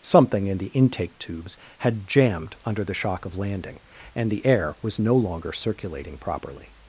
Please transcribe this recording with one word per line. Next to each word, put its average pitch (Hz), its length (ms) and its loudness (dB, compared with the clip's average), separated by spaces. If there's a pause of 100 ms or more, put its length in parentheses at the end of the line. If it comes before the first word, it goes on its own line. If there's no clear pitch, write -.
Something 120 460 6
in 98 100 -2
the 95 100 -6
intake 127 520 2
tubes 85 380 -10 (220)
had 110 280 0
jammed 98 480 2 (100)
under 107 180 -2
the 95 100 -4
shock 92 320 -4
of 87 120 -8
landing, 98 420 -6 (360)
and 113 160 0
the 104 140 -2
air 123 360 4
was 110 160 -2
no 110 180 2
longer 85 360 -2
circulating 76 680 -6
properly. 67 560 -8 (160)